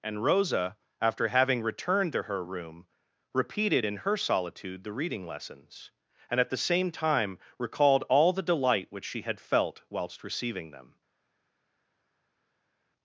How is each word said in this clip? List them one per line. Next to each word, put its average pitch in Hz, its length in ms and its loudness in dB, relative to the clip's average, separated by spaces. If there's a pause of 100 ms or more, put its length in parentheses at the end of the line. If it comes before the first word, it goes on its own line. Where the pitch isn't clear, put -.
And 107 200 -4
Rosa, 135 540 2 (220)
after 113 280 2
having 127 340 4
returned 170 520 -2
to 107 100 0
her 95 200 -2
room, 85 460 -8 (460)
repeated 135 520 0
in 104 140 -2
her 202 180 -2
solitude 92 680 -4
the 104 100 -8
reading 123 320 -6
lessons, - 680 -14 (380)
and 120 100 2
at 127 100 2
the 127 80 -2
same 180 340 0
time 120 480 0 (180)
recalled 135 520 4
all 156 240 6
the 180 80 -2
delight 131 480 2
which 101 160 -8
she 110 160 -6
had 110 180 -4
felt 98 500 0
whilst 92 340 -6
receiving 98 480 -6
them. 65 240 -20 (2000)